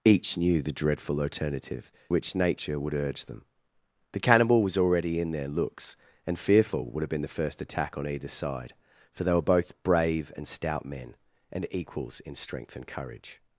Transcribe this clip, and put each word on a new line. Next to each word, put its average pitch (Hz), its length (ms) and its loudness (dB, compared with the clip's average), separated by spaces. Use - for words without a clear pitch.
Each 104 320 6
knew 85 280 2
the 71 80 -2
dreadful 73 500 -2
alternative 71 680 -6
which 85 260 0
nature 87 440 0
would 73 160 -4
urge 71 300 -4
them. 55 200 -14
The 101 60 -4
cannibal 117 440 6
was 95 160 0
already 87 400 2
in 85 100 -2
their 73 180 -4
looks, - 480 -4
and 87 140 -4
fearful 98 500 2
would 71 140 -4
have 73 60 -4
been 73 120 -2
the 73 60 -4
first 78 340 -4
attack 76 340 -4
on 71 120 -6
either 69 220 -6
side, 65 440 -6
for - 120 -6
they 87 80 4
were 85 100 4
both 90 400 2
brave 82 520 2
and 76 120 -8
stout 78 400 -4
men, 65 280 -12
and 92 160 -4
equals 73 520 -6
in 71 120 -12
strength - 420 -8
and 65 120 -12
courage. - 540 -12